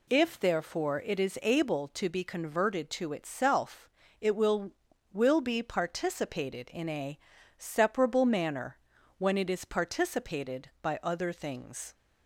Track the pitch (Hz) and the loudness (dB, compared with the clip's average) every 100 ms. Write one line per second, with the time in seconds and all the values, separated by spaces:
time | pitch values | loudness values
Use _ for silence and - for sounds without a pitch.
0 | _ 262 330 - 185 160 - 175 151 143 | _ 4 4 2 2 2 0 -2 -2 -2
1 | - 196 190 - 220 269 269 151 143 - | -2 0 -2 0 0 2 2 -2 -2 -4
2 | 185 185 180 175 160 156 208 190 151 - | -2 -2 -4 -6 -4 0 0 0 -6 -6
3 | 165 147 - - 262 208 120 - - _ | -6 -6 -10 0 2 2 -2 -12 -20 _
4 | _ _ 214 208 214 208 196 _ _ _ | _ _ 0 2 2 2 -2 _ _ _
5 | _ 190 247 311 247 233 233 202 175 - | _ 2 6 6 2 -2 -2 -2 -2 -2
6 | 359 - 214 175 135 123 123 170 165 151 | -4 -2 -4 -2 -6 -8 -12 -8 -6 -6
7 | 139 147 _ - - _ - - 220 254 | -8 -10 _ -20 -20 _ -6 4 4 6
8 | 262 254 254 208 165 139 135 - _ _ | 4 6 4 4 0 -2 -8 -12 _ _
9 | _ _ 190 196 185 180 - 196 170 - | _ _ 2 2 0 -2 -2 -2 -2 0
10 | 349 247 - 151 135 131 - _ 160 147 | 0 -2 -4 -6 -6 -8 -10 _ -4 -2
11 | 170 170 180 170 156 123 113 117 - _ | -2 -2 -4 -4 -8 -8 -10 -14 -14 _
12 | _ _ | _ _